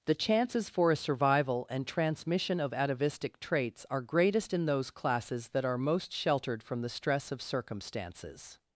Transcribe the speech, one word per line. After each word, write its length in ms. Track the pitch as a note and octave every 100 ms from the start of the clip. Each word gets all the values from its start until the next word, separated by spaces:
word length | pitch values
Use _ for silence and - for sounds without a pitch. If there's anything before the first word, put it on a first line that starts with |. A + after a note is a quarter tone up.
| -
The 80 |
chances 520 | D#3 - A3 B3 A#3 G3+
for 220 | - E3+
a 60 |
survival 720 | D3+ - C3 C#3 C#3+ C3+ B2 B2+
and 160 | C3
transmission 720 | C3 - D#3+ D#3 - F#3 - F3+
of 140 | C#3+
atavistic 680 | B2 C#3 B2+ D3 - - _
traits 460 | - D#3 A#2+ - -
are 100 | C3+
greatest 500 | A#2+ E3 F#3 G#3+ -
in 140 | F3+
those 240 | D#3+ C#3 C3
classes 600 | - C#3 A#2+ - B2 A#2
that 140 | C3+
are 140 | C3 B2
most 340 | C#3 F3+ -
sheltered 520 | - E3+ C#3 - A2+
from 180 | - B2
the 80 | A#2+
stress 420 | - - C#3 -
of 80 | C3
circumstances. 1200 | - C3 - G#2 - A2 F2 - E2 D#2+ - - _